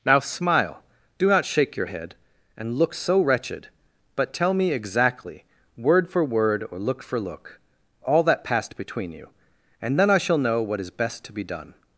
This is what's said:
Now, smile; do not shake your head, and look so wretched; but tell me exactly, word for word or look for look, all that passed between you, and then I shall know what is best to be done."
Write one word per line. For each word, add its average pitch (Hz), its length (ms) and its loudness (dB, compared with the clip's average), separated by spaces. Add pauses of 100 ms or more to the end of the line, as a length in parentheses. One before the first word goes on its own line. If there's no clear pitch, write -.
Now, 135 140 6
smile; 135 640 -2 (340)
do 185 100 2
not 196 180 4
shake - 300 0
your 92 120 -2
head, 87 280 -10 (420)
and 117 200 -6
look 160 160 2
so 190 280 0
wretched; 131 460 -2 (480)
but 135 180 -2
tell 185 200 0
me 185 180 2
exactly, 107 720 0 (320)
word 165 320 2
for 180 140 0
word 110 480 0
or 90 80 -10
look 127 240 -4
for 123 160 -4
look, 90 400 -8 (440)
all 156 200 4
that 151 220 2
passed - 320 -2
between 98 340 -8
you, 78 180 -16 (520)
and 131 180 0
then 202 100 6
I 202 80 6
shall 170 200 0
know 117 260 0
what 104 180 -4
is 90 100 -8
best - 340 -6
to - 80 -18
be 104 100 -6
done." 82 320 -10 (220)